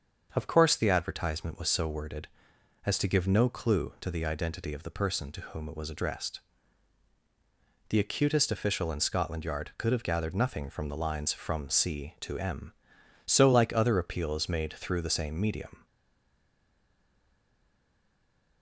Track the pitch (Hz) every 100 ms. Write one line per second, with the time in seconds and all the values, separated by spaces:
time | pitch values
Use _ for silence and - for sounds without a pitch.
0 | _ _ _ 120 - 165 160 - 107 90
1 | 82 - 82 78 85 - 80 - 80 78
2 | 76 76 - _ _ _ _ _ - -
3 | 92 95 87 98 123 - 120 95 69 -
4 | - 82 80 80 82 78 78 73 80 -
5 | 98 - 69 - - 82 78 76 78 76
6 | 82 - - - _ _ _ _ _ _
7 | _ _ _ _ _ _ _ _ _ 107
8 | 98 - 147 151 - 104 104 - 82 76
9 | - 92 80 82 80 73 - - 113 120
10 | - 85 80 90 127 78 69 - 73 73
11 | 80 76 76 - - 78 71 - 90 73
12 | 67 - - 71 92 71 78 _ _ -
13 | - - - - 135 123 113 113 113 98
14 | - 90 78 76 - 82 78 - - 87
15 | 80 - 76 80 107 - - - _ _
16 | _ _ _ _ _ _ _ _ _ _
17 | _ _ _ _ _ _ _ _ _ _
18 | _ _ _ _ _ _